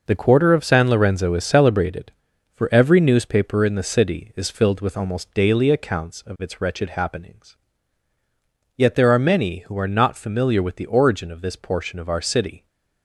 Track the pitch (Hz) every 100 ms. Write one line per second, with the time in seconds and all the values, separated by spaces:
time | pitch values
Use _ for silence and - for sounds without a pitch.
0 | - 101 - 135 170 165 - 131 123 113
1 | 101 95 90 85 - 143 139 101 82 92
2 | - _ _ _ _ _ 113 117 131 180
3 | 156 120 - 104 101 104 107 101 - -
4 | 98 82 - - 98 - 107 98 101 104
5 | 95 90 - - 101 113 131 147 - 87
6 | 82 - - 95 92 - 92 - 95 -
7 | 87 82 87 - _ _ _ _ _ _
8 | _ _ _ _ _ _ _ - 123 -
9 | 123 120 143 196 101 87 - 98 98 104
10 | 123 - 113 107 127 107 90 - 98 117
11 | 139 101 85 85 92 - - 90 - 90
12 | 85 85 - 127 95 - _ _ _ _